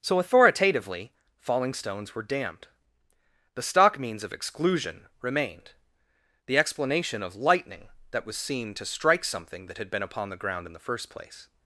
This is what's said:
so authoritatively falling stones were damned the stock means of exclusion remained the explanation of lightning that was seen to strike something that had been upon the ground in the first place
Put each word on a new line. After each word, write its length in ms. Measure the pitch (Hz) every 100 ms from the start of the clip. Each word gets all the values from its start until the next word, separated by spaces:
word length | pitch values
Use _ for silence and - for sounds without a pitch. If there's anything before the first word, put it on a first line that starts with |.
so 180 | - 185
authoritatively 920 | 180 254 240 - 196 143 98 87 104 _ _ _
falling 340 | - 123 127
stones 420 | 131 110 101 104
were 80 | -
damned 440 | 104 135 110 80 - _ _ _ _ _ _ _ _
the 60 | -
stock 380 | - 185 202 147
means 240 | 123 107
of 100 | 101
exclusion 760 | - - - 170 170 82 80 - _
remained 500 | 123 143 127 82 - _ _ _ _ _ _ _ -
the 100 | 131
explanation 640 | 156 - 131 156 165 110
of 120 | 95
lightning 540 | 95 139 180 - 90 - - -
that 160 | 117
was 120 | 110 107
seen 360 | - 131 110
to 120 | 98
strike 380 | - - 156 170
something 440 | - 87 82 87 92
that 100 | -
had 120 | 98
been 140 | 101
upon 260 | 95 - 101
the 60 |
ground 320 | 92 101 90 85
in 60 |
the 60 | 82
first 300 | - 120 -
place 380 | - - - - _